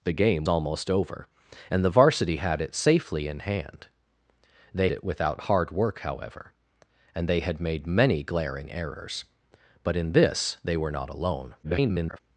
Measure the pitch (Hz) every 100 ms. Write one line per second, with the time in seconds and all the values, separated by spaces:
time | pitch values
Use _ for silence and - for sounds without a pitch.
0 | - 82 107 82 80 85 76 80 - 95
1 | 85 - - _ _ - - 92 92 104
2 | 147 - 85 78 92 78 78 - 151 165
3 | - 78 76 73 - 101 - - - _
4 | _ _ _ _ _ _ _ 92 92 64
5 | 95 - 78 - - 98 82 80 110 -
6 | 78 69 - - - _ _ _ _ _
7 | _ 85 85 87 90 78 85 80 80 92
8 | 131 80 71 85 76 69 71 85 80 -
9 | - - - _ _ _ _ _ 87 85
10 | 82 113 117 - - - 85 85 78 73
11 | 67 73 87 67 65 - 78 - 131 87
12 | 82 - _